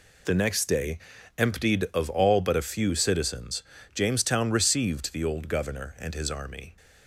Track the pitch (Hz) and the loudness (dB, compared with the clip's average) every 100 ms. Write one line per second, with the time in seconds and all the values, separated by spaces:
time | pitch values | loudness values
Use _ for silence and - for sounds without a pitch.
0 | - - - 90 107 - - 80 73 80 | -20 -8 0 2 2 0 0 0 0 -6
1 | - - - - 117 107 113 104 92 85 | -10 -20 -14 0 0 2 0 2 2 0
2 | 80 - 98 104 92 80 - - 107 80 | 0 4 6 6 4 0 0 -2 0 0
3 | - 87 73 65 60 - - - - - | 2 0 0 -6 -10 -12 -12 -20 -12 -2
4 | 110 123 - 117 113 113 - 143 113 71 | 0 2 0 2 2 2 2 2 0 -2
5 | - 80 80 78 78 80 73 67 69 - | -6 -2 -2 -2 -2 -4 -2 -6 -10 -10
6 | 80 76 73 71 69 69 - - - - | -8 -6 -6 -6 -8 -12 -16 -20 -20 -20